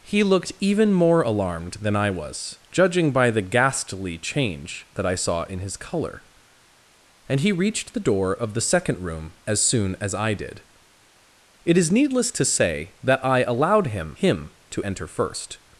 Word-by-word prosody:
He 205 Hz, +1 st, +2 dB
looked 190 Hz, -2 st, +2 dB
even 205 Hz, +1 st, +3 dB
more 170 Hz, -2 st, +5 dB
alarmed 90 Hz, -, -3 dB
than 105 Hz, -1 st, -3 dB
I 105 Hz, 0 st, +2 dB
was, 95 Hz, -3 st, -7 dB
judging 180 Hz, -4 st, +3 dB
by 125 Hz, -2 st, +4 dB
the 110 Hz, -1 st, 0 dB
ghastly 100 Hz, -5 st, 0 dB
change 85 Hz, -, -4 dB
that 100 Hz, -, -3 dB
I 90 Hz, -, 0 dB
saw 85 Hz, -2 st, -1 dB
in 95 Hz, -1 st, -10 dB
his 95 Hz, +1 st, -7 dB
color; -, -, -7 dB, 1.0 s
and 135 Hz, +1 st, 0 dB
he 205 Hz, -, +4 dB
reached 200 Hz, +4 st, -1 dB
the 245 Hz, -6 st, -6 dB
door 95 Hz, -1 st, +2 dB
of 110 Hz, 0 st, -5 dB
the 115 Hz, -, -2 dB
second 180 Hz, -, +1 dB
room 80 Hz, -1 st, -9 dB
as 105 Hz, -1 st, +2 dB
soon 100 Hz, -3 st, +3 dB
as 105 Hz, +1 st, -4 dB
I 105 Hz, +1 st, -1 dB
did. 100 Hz, -, -9 dB, 1.0 s
It 170 Hz, -, +5 dB
is 185 Hz, -2 st, +4 dB
needless 250 Hz, -1 st, +3 dB
to 140 Hz, -, +1 dB
say 85 Hz, -, +1 dB
that 130 Hz, +1 st, +3 dB
I 130 Hz, -1 st, +3 dB
allowed 205 Hz, -, +3 dB
him 80 Hz, -8 st, -8 dB
him -, -, 0 dB, 0.2 s
to -, -, -5 dB
enter -, -, -7 dB
first. -, -, -5 dB
115 Hz, 175 wpm, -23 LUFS, -, 1.0 s, more